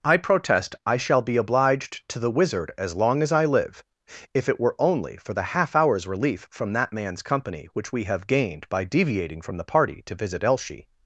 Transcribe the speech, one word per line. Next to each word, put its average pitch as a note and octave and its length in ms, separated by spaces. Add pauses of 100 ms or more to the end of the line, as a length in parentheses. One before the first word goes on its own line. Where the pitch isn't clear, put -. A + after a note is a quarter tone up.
I D#3+ 140
protest E3+ 560 (100)
I A#2 140
shall C3 240
be A#2+ 160
obliged C3+ 720
to - 80
the A#2 140
Wizard A#2 440
as F2+ 200
long A#2 260
as D3+ 100
I D#3+ 140
live, C3+ 380 (500)
if C3 160
it B2+ 100
were A#2 200
only C#3 380
for - 180
the F#2 180
half E3+ 220
hour's B2 320
relief F#2+ 420
from G2+ 240
that A#2+ 180
man's G2+ 300
company F2+ 520
which - 200
we A#2 120
have F#2 200
gained A2 420
by F#2+ 160
deviating F#2 600
from F#2+ 140
the E2+ 140
party - 360
to - 80
visit F2+ 260
Elshie." G#2+ 460 (180)